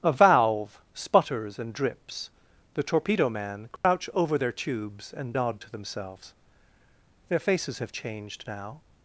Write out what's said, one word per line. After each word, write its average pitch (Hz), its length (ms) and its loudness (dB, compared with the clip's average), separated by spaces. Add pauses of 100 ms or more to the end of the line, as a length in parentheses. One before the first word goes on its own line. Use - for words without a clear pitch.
(A 170 80 4
valve 117 680 6 (160)
sputters 113 640 2
and 117 120 -8
drips, - 600 -6 (420)
the - 80 -4
torpedo 165 480 0
man 104 420 -6
crouch - 440 0
over 156 240 0
their 123 140 0
tubes 107 600 -8
and 131 240 -8
nod 120 260 -2
to - 100 -18
themselves. 98 640 -12 (960)
Their 170 100 2
faces 175 400 -2
have 113 140 -6
changed 107 520 -10
now.) 107 360 -10 (220)